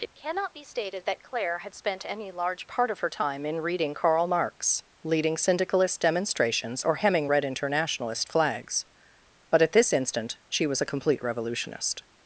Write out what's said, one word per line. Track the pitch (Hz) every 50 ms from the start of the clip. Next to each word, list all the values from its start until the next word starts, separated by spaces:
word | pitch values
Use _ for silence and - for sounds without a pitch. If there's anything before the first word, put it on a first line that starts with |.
It | 190 - _
cannot | - - 294 330 381 403 359
be | _ 294
stated | 294 - - 247 214 190 185 185 -
that | - 190 -
Claire | - - - 240 202 170 175 175
had | - 214 -
spent | - - 208 190 190 -
any | - 202 214 214 190
large | 175 175 175 180 180 180 - -
part | - - 240 220
of | 208 -
her | - 165
time | - - 156 143 139 139 143
in | 151 160 165
reading | 156 170 175 175 160 147 147
Karl | - - 165 156 160 170 180
Marx, | 180 175 143 110 - _ - - - - - _ _ _
leading | - 160 160 160 151 160 160
syndicalist | 156 - - 180 180 185 - - 185 185 180 - -
demonstrations, | - 165 160 175 196 - - - 127 117 110 - - 113 123 131 -
or | 160 156
hemming | - - 208 185 165 147
red | 143 143 147 143
internationalist | 135 131 - - 139 143 151 160 123 - - 120 117 110 - - -
flags, | - 160 156 143 113 113 - - - - - _ _ _ _ _ _ _ _ _ _ _ _ _
but | - 160 165
at | 156 -
this | 214 240 - -
instant | 139 131 - - 117 110 120 - _ _ _
she | - - 165
was | 147 139 - 147
a |
complete | - - 139 - 160 139 - -
revolutionist. | 120 117 120 113 117 120 - - - - - - - - - - _ _ _ _